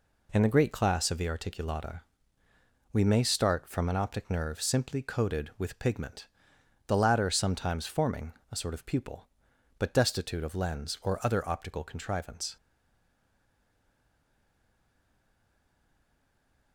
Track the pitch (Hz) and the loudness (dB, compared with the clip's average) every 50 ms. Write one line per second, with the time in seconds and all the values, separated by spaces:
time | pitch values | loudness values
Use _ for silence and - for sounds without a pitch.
0 | _ _ _ _ _ - - 104 107 110 123 147 156 - - - 113 98 90 87 | _ _ _ _ _ 0 4 4 4 6 6 4 4 4 0 2 2 2 2 2
1 | - - 85 82 87 82 82 82 - 92 - - 80 80 80 78 73 - 82 82 | 0 -2 -2 -2 -2 -2 -2 -4 -6 -8 -8 -6 -4 -4 -4 -4 -6 -8 -12 -12
2 | _ _ _ _ _ _ _ _ _ _ _ _ _ _ _ _ _ _ - 110 | _ _ _ _ _ _ _ _ _ _ _ _ _ _ _ _ _ _ 2 4
3 | 101 101 104 113 123 - - - 113 101 90 82 - - - 92 87 87 90 95 | 6 6 6 4 4 2 2 4 4 4 4 2 -2 -4 -2 -2 0 0 0 0
4 | 98 - - 104 - - 92 85 80 78 78 - - - - 131 131 - - 135 | -2 -2 -6 -10 -4 -2 -2 -2 -2 -4 -4 -4 -2 0 0 0 0 -2 -6 -6
5 | 131 - - - 113 98 80 78 73 - - - 92 - - _ - 127 113 - | -6 -4 0 0 0 0 0 -4 -4 -6 -6 -6 -6 -6 -6 _ -2 -2 -2 -2
6 | 78 65 - - - _ _ _ _ _ _ _ _ _ _ _ _ - 104 98 | -8 -10 -10 -16 -20 _ _ _ _ _ _ _ _ _ _ _ _ 2 4 4
7 | 107 110 117 110 101 90 - - - 95 90 - - 90 85 80 - - - - | 6 6 4 4 2 2 0 2 2 0 0 0 0 -2 -2 -2 -4 -4 0 0
8 | 156 131 90 69 76 80 - - _ _ - - - 85 80 - - - - 131 | 0 0 0 -4 -8 -12 -12 -16 _ _ -10 -6 -6 -6 -6 -8 -6 -4 -4 -4
9 | - - - - - _ _ _ _ _ _ _ _ _ _ _ 101 - _ 131 | -2 -4 -14 -14 -16 _ _ _ _ _ _ _ _ _ _ _ -4 2 _ 4
10 | 120 - - 98 90 - 92 82 80 78 - 92 92 87 78 73 76 76 - - | 4 4 2 -4 -6 -4 -4 -4 -4 -4 -2 -2 -2 -2 -2 -4 -6 -8 -10 -4
11 | - 98 95 - - 120 113 98 - 85 85 - - - - 76 78 - - 87 | -2 -2 -2 0 0 0 0 0 0 -2 -4 -4 -6 -8 -8 -8 -8 -8 -10 -10
12 | - - 101 90 - - - 82 - - - _ _ _ _ _ _ _ _ _ | -4 -4 -4 -4 -4 -8 -10 -8 -8 -10 -10 _ _ _ _ _ _ _ _ _
13 | _ _ _ _ _ _ _ _ _ _ _ _ _ _ _ _ _ _ _ _ | _ _ _ _ _ _ _ _ _ _ _ _ _ _ _ _ _ _ _ _
14 | _ _ _ _ _ _ _ _ _ _ _ _ _ _ _ _ _ _ _ _ | _ _ _ _ _ _ _ _ _ _ _ _ _ _ _ _ _ _ _ _
15 | _ _ _ _ _ _ _ _ _ _ _ _ _ _ _ _ _ _ _ _ | _ _ _ _ _ _ _ _ _ _ _ _ _ _ _ _ _ _ _ _
16 | _ _ _ _ _ _ _ _ _ _ _ _ _ _ | _ _ _ _ _ _ _ _ _ _ _ _ _ _